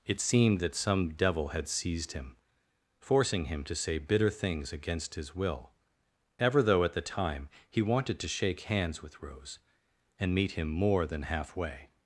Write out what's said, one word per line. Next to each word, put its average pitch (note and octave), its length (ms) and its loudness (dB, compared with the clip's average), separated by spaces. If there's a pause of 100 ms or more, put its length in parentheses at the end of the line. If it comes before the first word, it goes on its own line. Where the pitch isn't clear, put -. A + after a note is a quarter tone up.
It G2+ 140 -2
seemed A2+ 400 4
that F2 160 -2
some F#2+ 380 0
devil D#2+ 360 0
had D#2 180 -6
seized E2+ 460 -4
him, C2+ 240 -10 (640)
forcing A#2+ 460 2
him D2 200 -4
to E2+ 100 -6
say E2 240 -4
bitter G#2 300 2
things E2+ 440 -4
against D#2+ 420 -6
his D2+ 200 -10
will, F2 360 -4 (680)
ever B2+ 240 4
though G2 200 8
at E2+ 100 2
the F2 80 -2
time D2 480 -4 (200)
he - 120 2
wanted A2+ 380 2
to F#2 80 -6
shake F#2 340 -2
hands F2+ 400 -2
with - 200 -16
Rose - 380 -16 (600)
and F2+ 160 2
meet F#2+ 180 2
him D#2+ 160 -2
more F2+ 360 2
than D2+ 180 -4
halfway. D#2 680 -6 (140)